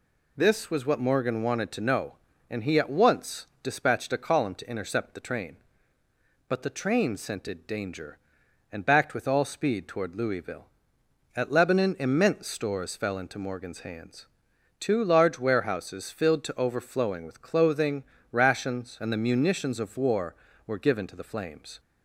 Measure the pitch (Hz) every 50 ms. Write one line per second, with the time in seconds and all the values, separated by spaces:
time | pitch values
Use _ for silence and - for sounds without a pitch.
0 | _ _ _ _ _ _ _ 135 156 208 214 - - - 165 147 120 139 147 120
1 | 127 127 135 135 120 120 113 110 110 120 120 117 110 - - - 107 127 135 110
2 | 80 - - _ _ _ _ _ _ _ 120 120 110 143 156 151 139 120 135 165
3 | 226 247 151 98 - - - - - _ _ _ - 135 - - - 135 120 -
4 | - - 127 117 - - 165 156 117 98 90 - - - 120 110 95 - - 123
5 | - - _ 98 - - 127 117 92 78 76 _ _ _ _ _ _ _ _ _
6 | _ _ _ _ _ _ _ _ _ _ 131 - - 139 - - - 196 226 247
7 | 208 131 104 92 - - 107 90 - - 92 85 85 - 107 104 101 92 87 -
8 | 78 73 - _ _ _ _ _ _ _ _ _ _ _ - 104 95 - 143 151
9 | 143 - - 117 - 135 135 139 143 - - _ - 143 117 95 82 - - 104
10 | 95 87 85 98 117 110 98 90 80 - 80 - - _ _ _ _ _ _ _
11 | _ _ _ _ _ _ _ 120 123 123 135 160 175 170 185 190 190 190 185 -
12 | 143 127 131 156 196 208 - - - - - - - 107 101 95 90 - - -
13 | - 101 98 95 90 87 - 104 98 98 95 92 95 90 85 - - 98 87 82
14 | 80 95 - - - _ _ _ _ _ _ _ _ _ _ _ - - 208 233
15 | 226 180 165 160 165 170 147 - 123 131 131 120 104 107 95 87 - - - 98
16 | - - - - 156 160 160 151 - - - - 127 123 117 120 - - - 139
17 | 123 104 95 85 82 80 - - - - - 165 165 160 147 147 156 147 143 139
18 | 131 _ _ _ _ _ - 117 127 135 127 - - 135 123 123 117 - - -
19 | 113 110 113 107 113 120 123 123 143 180 185 - - 135 120 110 110 - - 127
20 | 135 131 113 101 87 82 - _ _ _ _ _ _ - 110 95 - 147 127 107
21 | 92 - - 90 - - - 110 95 82 76 - - - - - _ _ _ _